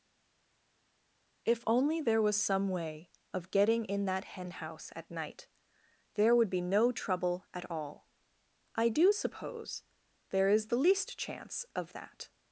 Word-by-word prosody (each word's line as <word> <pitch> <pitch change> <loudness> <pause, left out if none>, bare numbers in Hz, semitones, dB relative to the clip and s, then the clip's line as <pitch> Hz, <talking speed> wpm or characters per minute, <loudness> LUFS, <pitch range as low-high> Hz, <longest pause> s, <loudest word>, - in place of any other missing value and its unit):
If 235 0 +1
only 280 +8 +3
there 225 -5 +3
was 210 -1 +3
some 195 -1 +2
way 165 -2 -5 0.2
of 185 0 -5
getting 220 +4 +4
in 200 +1 -1
that 190 +1 -1
henhouse 165 -3 -9
at - - -11
night, - - -7 0.7
there 220 +3 +5
would 230 -4 +4
be 180 -1 0
no 205 +7 +3
trouble 180 -3 -2
at 180 0 -7
all. 155 -3 -7 0.7
I 230 +1 +3
do 340 - +6
suppose 415 - -4 0.5
there 195 0 +3
is 215 +1 +3
the 235 - 0
least 375 +9 +3
chance - - -5
of - - -4
that." - - -12
200 Hz, 145 wpm, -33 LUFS, 180-230 Hz, 0.7 s, do